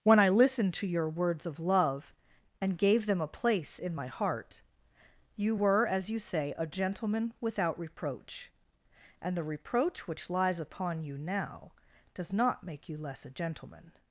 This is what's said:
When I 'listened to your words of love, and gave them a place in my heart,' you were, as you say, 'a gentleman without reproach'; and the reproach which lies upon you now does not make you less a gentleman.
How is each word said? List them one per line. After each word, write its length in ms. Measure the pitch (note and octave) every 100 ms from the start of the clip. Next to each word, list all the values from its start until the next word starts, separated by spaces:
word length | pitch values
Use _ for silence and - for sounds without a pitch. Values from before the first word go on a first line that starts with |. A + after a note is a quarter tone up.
When 140 | G#3+ A3
I 100 | G3
'listened 440 | G3+ C4 - G3
to 120 | - F#3+
your 200 | E3+ D#3+
words 380 | D#3+ F3 D#3+
of 140 | E3+ D3
love, 540 | E3 F#3+ D#3 C#3 - _ _ _ _ _
and 180 | F#3+ F3+
gave 280 | G3+ A3+
them 160 | G#3 F#3
a 60 | D3+
place 500 | - A#3 G#3 D3 -
in 180 | F3+
my 140 | D#3+ B2+
heart,' 540 | - G3 A#2 - - _ _ _ _ - _ _
you 200 | - G3+
were, 340 | A3 G3+ G3+ A#3
as 240 | F#3+ F#3
you 80 | A3
say, 360 | - E3 D3 -
'a 80 | D#3+
gentleman 680 | F3+ F#3+ G3+ G#3+ A3 A3+ -
without 380 | A3+ A3 E3+ D#3+
reproach'; 760 | E3 - D3+ B2 - - - _ _ _ _ _ - _
and 140 | F#3 F3
the 60 |
reproach 640 | D#3 D3+ - A#3+ E4 - -
which 220 | D#3 -
lies 320 | F3+ F#3 E3+
upon 420 | D#3+ - F3+ E3
you 140 | D3+ C#3
now 560 | D#3 G3+ D3+ - - _ _ _ _
does 200 | - E3+
not 300 | G3 B3 -
make 260 | F3 D3 -
you 80 | D3+
less 260 | D3+ C3+
a 60 | B2+
gentleman. 600 | C3 E3+ D#3+ - D#2+ E3 _ _